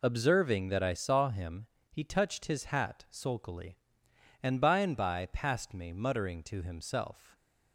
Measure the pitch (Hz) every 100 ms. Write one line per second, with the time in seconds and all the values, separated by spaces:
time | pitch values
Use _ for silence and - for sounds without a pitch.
0 | 127 120 123 185 156 101 95 98 92 87
1 | - 135 139 98 85 87 110 _ _ -
2 | 147 185 202 - - 147 - 143 104 -
3 | - - 139 120 - 87 87 90 _ _
4 | _ _ _ _ 131 131 147 185 196 120
5 | 95 87 92 - 143 120 - 92 85 87
6 | 123 123 98 85 - 101 87 85 - 131
7 | - - - _ _ _ _